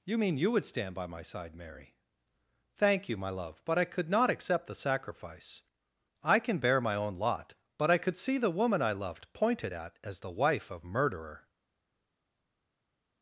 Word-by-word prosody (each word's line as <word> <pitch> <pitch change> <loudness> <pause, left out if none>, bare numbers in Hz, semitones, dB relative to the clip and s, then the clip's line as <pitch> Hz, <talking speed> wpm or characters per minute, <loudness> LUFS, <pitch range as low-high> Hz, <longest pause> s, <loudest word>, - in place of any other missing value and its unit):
"You 220 +5 -1
mean 195 -9 +2
you 185 +11 +3
would 215 -5 +2
stand 100 -8 -4
by 90 -1 -5
my 85 -1 -11
side, 85 0 -10
Mary? 85 -2 -16 0.8
Thank 200 -1 +4
you, 115 - -3
my 95 0 -5
love, 90 -5 -8
but 165 +1 +1
I 180 - +5
could 180 -1 -4
not 235 +6 +5
accept 175 -2 0
the - - -9
sacrifice. 135 -1 -4 0.6
I - - +7
can - - -1
bear 125 +2 +5
my 110 -4 0
own 105 -2 -3
lot, - - -2 0.2
but 150 +3 +4
I 175 - +8
could 180 0 -2
see 265 +9 +1
the 230 -7 +2
woman 205 +2 +2
I 110 - +3
loved 95 -5 -7
pointed 220 - 0
at 85 -1 -10
as 100 -3 -8
the 95 - -9
wife 85 - +1
of 85 -3 -10
murderer." 90 - -2
130 Hz, 185 wpm, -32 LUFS, -, 0.8 s, I